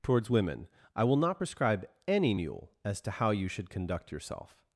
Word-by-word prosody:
Towards 120 Hz, -4 st, +3 dB
women, 95 Hz, -, +2 dB, 0.3 s
I 110 Hz, -, +3 dB
will 125 Hz, +4 st, +6 dB
not 170 Hz, +6 st, +3 dB
prescribe 110 Hz, -, 0 dB, 0.2 s
any 185 Hz, -, +4 dB
mule 85 Hz, -4 st, -5 dB
as 100 Hz, -1 st, -3 dB
to -, -, -5 dB
how 110 Hz, -2 st, +2 dB
you 95 Hz, -3 st, 0 dB
should 95 Hz, -1 st, -7 dB
conduct 90 Hz, -3 st, -5 dB
yourself. -, -, -11 dB
105 Hz, 190 wpm, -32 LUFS, 95-130 Hz, 0.3 s, will